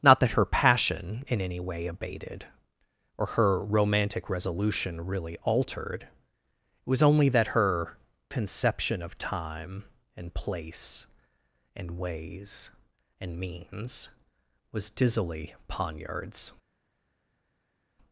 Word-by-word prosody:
Not 130 -2 +11
that 125 -3 +3
her - - +4
passion 120 -3 +3
in 120 -5 -1
any 90 -2 -4
way 90 -1 -6
abated, 85 +2 -9 0.7
or - - -1
her 100 -5 +2
romantic 105 0 +1
resolution 90 -1 -2
really 85 -3 -5
altered: - - -2
it - - -19
was 130 +3 +3
only 150 -1 +7
that 115 -4 +4
her 90 -7 +1 0.3
conception - - +2
of 85 +4 -11
time 85 +2 -4 0.3
and 85 -1 -11
place 85 -5 -2 0.7
and 85 -3 -9
ways 90 +3 -5 0.5
and 90 -2 -8
means 95 +6 0 0.6
was 105 -1 -1
dizzily 105 - 0
poniards. 75 -1 -1
95 Hz, 105 wpm, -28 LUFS, 85-105 Hz, 0.7 s, Not